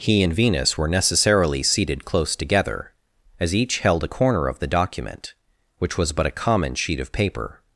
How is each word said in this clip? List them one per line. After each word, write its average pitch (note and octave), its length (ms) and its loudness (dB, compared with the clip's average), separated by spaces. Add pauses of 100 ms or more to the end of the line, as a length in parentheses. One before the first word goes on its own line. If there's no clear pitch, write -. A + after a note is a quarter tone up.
He G#2 220 4
and F2 120 2
Venus F2 440 0
were D#2 100 0
necessarily F2 720 2
seated D2+ 440 -2
close D#2+ 320 -2
together, D#2+ 560 -2 (480)
as F2 120 0
each A#2 260 0
held E2+ 260 2
a - 40 -8
corner A#2 400 0
of - 120 -4
the D2+ 80 -4
document, E2+ 680 -4 (460)
which - 180 -2
was D#2 160 0
but D#2 140 0
a C#2 100 -4
common F2 380 0
sheet C#2+ 240 -4
of C2 120 -8
paper. B1+ 500 -4 (140)